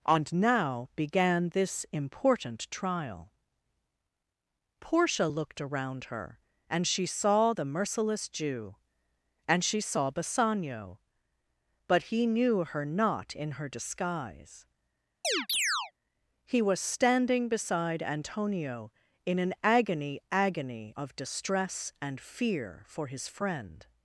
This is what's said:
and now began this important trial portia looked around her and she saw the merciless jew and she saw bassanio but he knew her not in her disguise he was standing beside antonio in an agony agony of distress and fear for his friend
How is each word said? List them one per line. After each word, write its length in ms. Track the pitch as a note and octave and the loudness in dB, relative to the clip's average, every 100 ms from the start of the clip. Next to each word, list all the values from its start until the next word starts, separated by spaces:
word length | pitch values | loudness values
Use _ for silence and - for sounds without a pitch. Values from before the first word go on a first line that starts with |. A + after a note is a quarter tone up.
and 280 | - D#3 D3+ | 4 4 4
now 560 | E3+ A3 A#3+ D3+ A#2+ B2 | 2 4 4 2 -2 -6
began 540 | - D3+ F#3+ F3+ F3 F3 | -4 0 4 4 4 2
this 360 | F#3 F#3+ - - | 0 0 -2 -6
important 760 | D#3 C#3 - C4+ B3 B2 A2+ - | -4 -6 0 2 2 -2 -8 -10
trial 600 | - F#3+ F3 C#3 F2 E2 _ _ _ _ _ _ _ _ _ _ _ _ _ _ _ | -6 -4 -2 -4 -8 -14 _ _ _ _ _ _ _ _ _ _ _ _ _ _ _
portia 480 | - E4 F4 - E3 | 2 4 4 4 2
looked 340 | D3+ D3+ - | 2 -4 -6
around 440 | D3+ C#3 C3+ C3 | -4 -2 -2 -6
her 340 | - A#2 F2 - _ _ _ | -6 -8 -8 -12 _ _ _
and 160 | E3+ F3+ | 0 2
she 180 | - | 0
saw 480 | F3 - G#3 G#3 A3+ | -2 2 4 6 4
the 140 | G#3+ | 2
merciless 640 | C#3 D3+ G3+ - A3 G#3+ - | -2 -2 -2 0 0 -2 -6
jew 480 | - D3+ B2+ G#2 F#2+ _ _ _ _ _ _ - | -4 -2 -2 -6 -14 _ _ _ _ _ _ 0
and 160 | F3 | 2
she 160 | - G#3+ | 2 -2
saw 300 | - E3 C3+ | -2 0 0
bassanio 920 | D#3 E3 - A3+ G#3+ D#3 A#2 F#2+ F2 _ _ _ _ _ _ _ _ - | -2 -2 2 2 2 -4 -8 -10 -16 _ _ _ _ _ _ _ _ 2
but 160 | F3 | 2
he 220 | - A3+ A#3 | 4 0 2
knew 380 | A3+ B3 G#3 | 4 4 4
her 200 | E3 D3+ | 2 -2
not 500 | D3 F3 A3 B2+ - | -2 2 2 2 -6
in 180 | - D3+ | -6 -6
her 160 | C3+ C#3+ | -4 -8
disguise 1000 | A#2 - - G3+ D#3+ A#2 D2+ - - _ _ _ _ _ _ - G4 A#3 - - D4 - _ _ _ _ _ | -8 -10 -4 -2 -2 -6 -10 -18 -20 _ _ _ _ _ _ -2 -2 -2 -4 -2 -2 -6 _ _ _ _ _
he 160 | _ B3 | _ 2
was 180 | G3+ F3+ | 2 0
standing 680 | - - B3 B3+ B3 B3 A#3+ | -2 2 4 4 2 2 0
beside 540 | A3 - F3 E3+ E3 | -2 0 0 0 -2
antonio 880 | A#2+ D3+ D3 - G#3 F#3+ C#3+ A#2+ G#2+ _ _ _ | -2 -4 -4 -4 -2 -2 -4 -6 -10 _ _ _
in 140 | - F3+ | -2 0
an 160 | F3+ - | 0 2
agony 580 | G#3 A#3+ G#3+ D3+ C#3+ C#3+ _ | 4 4 4 -2 -4 -8 _
agony 640 | F#3 G3 E3 C3 A#2 G#2+ A#2 | 2 2 0 -6 -8 -10 -8
of 200 | C#3+ - | -8 -8
distress 760 | C3+ - - F#3+ F#3 - - _ | -8 -8 -2 0 0 -6 -10 _
and 180 | C#3+ C3+ | -6 -6
fear 640 | - - A#3+ F3 G#2 D#2+ G#2 | -10 -2 0 0 -4 -10 -12
for 180 | - C#3+ | -6 -6
his 220 | C3 - | -6 -10
friend 580 | - G3+ D#3 G2 D#2+ - _ | -4 -4 -2 -8 -14 -20 _